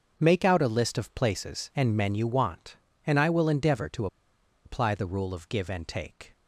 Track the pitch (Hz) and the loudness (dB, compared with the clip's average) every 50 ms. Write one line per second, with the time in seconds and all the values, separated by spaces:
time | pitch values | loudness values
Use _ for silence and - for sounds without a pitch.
0 | _ _ _ _ 151 160 180 180 - 190 185 170 151 117 110 117 117 - - 113 | _ _ _ _ 4 4 4 4 4 4 4 4 2 2 2 0 0 0 -2 -4
1 | 104 - _ - 131 113 90 - - - - - - - _ 143 135 117 107 107 | -6 -6 _ -2 0 0 0 -2 -8 -10 -10 -10 -12 -6 _ 0 0 2 2 2
2 | 101 98 101 104 117 117 117 131 123 92 - - _ - - _ _ _ _ _ | 0 0 0 0 -2 0 2 0 0 0 -2 -8 _ -20 -20 _ _ _ _ _
3 | _ 156 147 143 147 170 170 170 160 156 151 139 127 156 143 - - 76 - - | _ 0 2 2 2 2 2 2 2 2 2 2 2 2 2 2 -2 -8 -6 -4
4 | 110 90 _ _ _ _ _ _ _ _ _ _ _ - - - 123 107 104 - | -6 -6 _ _ _ _ _ _ _ _ _ _ _ -12 -4 -2 0 0 0 -2
5 | 107 85 92 98 95 92 92 85 - _ - 107 92 87 95 87 82 - - - | -4 -4 -2 -4 -2 -4 -6 -8 -8 _ -4 -4 -4 -4 -6 -6 -8 -6 -8 -8
6 | 87 - - _ - - - _ _ | -8 -8 -14 _ -20 -20 -20 _ _